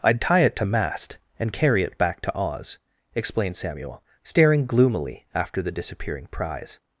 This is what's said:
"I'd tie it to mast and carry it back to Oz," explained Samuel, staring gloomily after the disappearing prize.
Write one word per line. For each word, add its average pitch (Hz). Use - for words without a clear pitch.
"I'd 117
tie 180
it 131
to -
mast 101
and 113
carry 120
it -
back 87
to -
Oz," -
explained 107
Samuel, 71
staring 151
gloomily 117
after 87
the 85
disappearing 82
prize. -